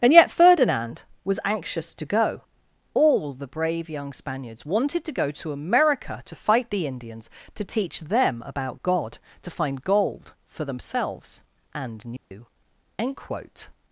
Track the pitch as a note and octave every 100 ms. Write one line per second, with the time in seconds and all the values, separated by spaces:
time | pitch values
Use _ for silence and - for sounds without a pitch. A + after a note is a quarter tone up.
0 | A#3+ E4 G#3 - F4+ F4 G#3+ B2+ A#2 D#3
1 | - - F#3+ F#3+ G3 G#3+ - - - -
2 | C#3 G#3+ F#3+ G#2 _ _ _ _ _ C4
3 | D4+ B3 D3 C3 C#3 D#3 D#3+ E3+ D#3+ D3
4 | C#3 - - C3+ B2 A2+ D3 G3+ C#4 E4+
5 | - B3 D3 D3 D#3+ C#3+ D#3 A#3+ D#4 C#4+
6 | - A#2 - D3+ - A#3 B3 G3+ D3 B2+
7 | A#2+ A2+ - - - - G3 A3+ F#3 -
8 | D3+ A3 G#3 A#2 C#3 C3+ C3 - - F3+
9 | A2+ - _ - - - D3 C3+ - G#3
10 | E3+ - - _ _ - C#3 B2+ - B3+
11 | E3 F#2 - - _ _ _ D3 B2+ A2
12 | A#2+ B2 _ G2 A#2 _ _ _ _ -
13 | B3 C4+ - F2+ - - - - _